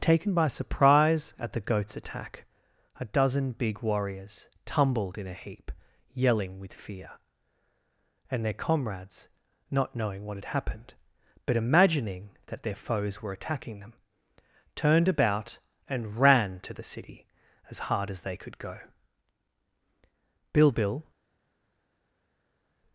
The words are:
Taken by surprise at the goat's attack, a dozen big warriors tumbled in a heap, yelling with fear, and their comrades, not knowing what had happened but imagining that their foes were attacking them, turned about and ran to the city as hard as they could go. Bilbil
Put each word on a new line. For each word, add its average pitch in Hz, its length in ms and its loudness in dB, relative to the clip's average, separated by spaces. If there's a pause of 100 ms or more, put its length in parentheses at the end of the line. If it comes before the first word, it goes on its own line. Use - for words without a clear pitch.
Taken 165 320 2
by 165 140 4
surprise 151 880 4
at - 160 -6
the - 60 -2
goat's 104 360 0
attack, - 500 -10 (540)
a 127 60 -4
dozen 135 460 2
big 113 320 -2
warriors 101 680 -4 (160)
tumbled 120 500 2
in 98 120 -6
a 92 60 -8
heap, - 380 -10 (400)
yelling 107 480 0
with 98 140 -10
fear, - 380 -12 (1200)
and 117 120 -2
their 110 120 -2
comrades, 107 720 -2 (440)
not 135 240 0
knowing 104 280 -4
what 104 140 -6
had 98 80 -10
happened - 480 -4 (540)
but 123 80 2
imagining 117 760 2 (160)
that - 160 -10
their 101 120 -4
foes 104 480 -4
were 104 80 -6
attacking 110 480 -8
them, 101 140 -16 (840)
turned 160 320 4
about 107 520 0 (280)
and 113 300 -4
ran 117 420 6
to - 140 -12
the - 80 -10
city - 460 -12 (420)
as - 160 -8
hard 101 240 -2
as 95 140 -6
they 95 120 -6
could - 220 -14
go. 90 220 -10 (1700)
Bilbil 131 520 4 (1900)